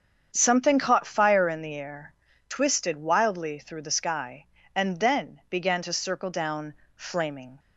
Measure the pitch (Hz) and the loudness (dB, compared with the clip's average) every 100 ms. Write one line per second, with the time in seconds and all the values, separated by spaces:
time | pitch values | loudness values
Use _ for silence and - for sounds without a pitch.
0 | _ _ _ - - 247 269 277 - 233 | _ _ _ 0 4 4 4 2 4 2
1 | - - 208 202 175 160 160 147 143 147 | 2 2 4 6 2 -2 -6 -8 -10 -12
2 | 147 _ _ _ _ - 285 - 180 151 | -18 _ _ _ _ -2 0 0 -4 -4
3 | 156 180 220 180 160 147 - 160 151 147 | 2 4 4 0 -6 -8 -10 -12 -4 -4
4 | 175 156 123 135 _ _ _ 190 196 170 | -2 -4 -6 -14 _ _ _ -2 -2 2
5 | 220 277 143 143 _ 180 180 180 175 170 | 2 2 -2 -16 _ -2 0 0 -2 -6
6 | 185 175 190 170 156 151 151 - _ _ | -4 -4 -4 -4 -2 -4 -8 -12 _ _
7 | - 180 156 139 127 156 _ | -6 -2 -2 -6 -16 -20 _